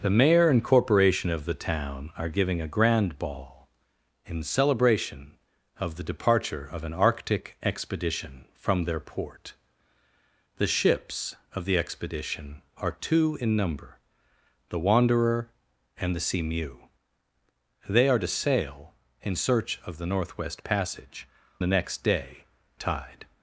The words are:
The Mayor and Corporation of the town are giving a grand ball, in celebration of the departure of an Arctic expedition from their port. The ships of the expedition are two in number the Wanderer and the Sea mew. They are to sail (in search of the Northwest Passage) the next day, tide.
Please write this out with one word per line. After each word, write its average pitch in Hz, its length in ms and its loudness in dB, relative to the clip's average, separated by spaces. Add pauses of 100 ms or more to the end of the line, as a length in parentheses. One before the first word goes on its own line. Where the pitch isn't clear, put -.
The 104 80 0
Mayor 156 400 6
and 127 140 4
Corporation 98 640 4
of 80 160 -2
the 82 80 -2
town 73 640 -4
are 82 120 -4
giving 90 300 0
a 80 80 -4
grand 107 520 2
ball, 71 500 -8 (560)
in 85 160 -6
celebration 113 960 0 (420)
of 87 140 -2
the 82 100 -8
departure 80 640 -2
of 78 160 -8
an 78 80 -6
Arctic 98 720 0
expedition 80 840 -4 (100)
from 92 300 0
their 80 140 -2
port. - 540 -10 (1040)
The 104 80 0
ships - 680 0 (180)
of 90 120 -4
the 92 120 2
expedition 76 880 -6 (140)
are 87 160 -4
two 160 460 0
in 110 160 0
number 95 440 -4 (680)
the 87 100 -4
Wanderer 117 720 2 (460)
and 90 180 -2
the 78 100 -4
Sea 90 160 -2
mew. 80 460 -6 (1000)
They 120 220 4
are 127 80 4
to 95 100 -2
sail 80 680 -2 (260)
(in 98 140 -2
search 117 500 0
of 82 140 -10
the 85 80 -4
Northwest 90 560 -4
Passage) - 640 -4 (320)
the 90 80 2
next 92 340 0
day, 85 440 -2 (300)
tide. - 520 -6 (180)